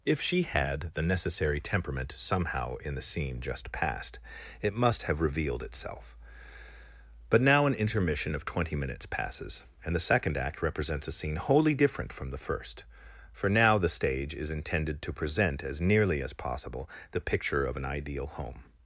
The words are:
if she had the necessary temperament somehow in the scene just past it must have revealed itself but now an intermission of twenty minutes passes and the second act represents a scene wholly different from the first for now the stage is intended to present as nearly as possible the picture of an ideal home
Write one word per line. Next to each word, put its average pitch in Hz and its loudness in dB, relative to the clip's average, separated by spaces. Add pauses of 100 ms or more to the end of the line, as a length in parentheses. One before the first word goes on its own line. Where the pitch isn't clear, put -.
if 151 2
she 180 0
had 73 -2
the 80 0
necessary 80 2
temperament 69 -4
somehow 71 0
in 73 -6
the 67 -2
scene 65 0
just 64 -6
past - -4 (420)
it 104 -2
must 117 4
have 78 0
revealed 73 0
itself - -6 (1120)
but 113 8
now 143 6
an 139 2
intermission 90 0
of 73 -4
twenty - -2
minutes 67 -2
passes - -2 (220)
and 82 0
the 82 2
second 98 6
act 69 -4
represents 76 -2
a - -2
scene 76 0
wholly 151 4
different - 0
from 67 -8
the 69 -8
first - -6 (460)
for - -2
now 110 6
the 90 4
stage 69 0
is 76 -6
intended 78 -2
to - -6
present 76 2
as 67 -6
nearly 92 4
as 64 -6
possible - -6 (220)
the - -4
picture - 0
of 64 -2
an 67 -4
ideal 71 -6
home 65 -10 (220)